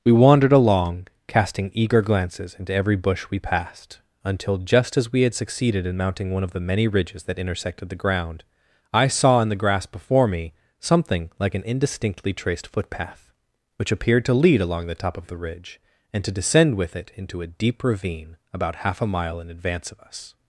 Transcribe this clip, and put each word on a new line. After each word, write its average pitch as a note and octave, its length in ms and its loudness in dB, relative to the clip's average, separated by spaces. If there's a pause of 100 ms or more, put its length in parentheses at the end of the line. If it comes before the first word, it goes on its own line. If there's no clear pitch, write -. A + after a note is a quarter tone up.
We A#2 80 6
wandered C3+ 420 8
along, F#2 540 4 (200)
casting G2 460 0
eager A2+ 280 4
glances F#2+ 560 -2
into F#2+ 160 -6
every G2 220 2
bush F#2 340 -2
we G2+ 80 -4
passed, - 640 -6 (240)
until G2 340 -4
just A#2 400 2
as A#2 140 -2
we B2+ 100 2
had B2 140 2
succeeded G#2 500 -2
in F2+ 100 -4
mounting F#2+ 360 -4
one F#2+ 120 -2
of F2 100 -6
the F#2+ 60 -6
many F#2+ 280 0
ridges G2 360 -2
that F#2 140 -6
intersected F#2 520 -8
the F#2+ 60 -8
ground, F2 480 -4 (480)
I A#2+ 160 2
saw B2+ 340 4
in A2 80 0
the G#2+ 60 -2
grass G2 300 0
before C3 420 0
me E2 260 -4 (260)
something F#2+ 580 0
like G2+ 180 0
an F#2+ 100 -4
indistinctly A#2 680 -2
traced - 360 -4
footpath, - 680 -8 (420)
which - 160 -4
appeared A#2 340 2
to C3+ 80 2
lead C#3+ 280 4
along F2 260 -4
the G2 80 -6
top F2+ 220 -6
of F2 100 -14
the F2+ 100 -12
ridge, E2+ 440 -12 (320)
and G2+ 100 -4
to - 80 -6
descend C3 440 2
with F#2 200 -4
it F2 200 -10
into F#2 260 -10
a E2+ 60 -8
deep A2+ 360 -4
ravine E2+ 540 -4 (160)
about F2 240 -4
half - 240 -4
a A2+ 60 -2
mile E2+ 340 -4
in E2+ 80 -14
advance F2 420 -6
of - 80 -20
us. - 340 -20 (160)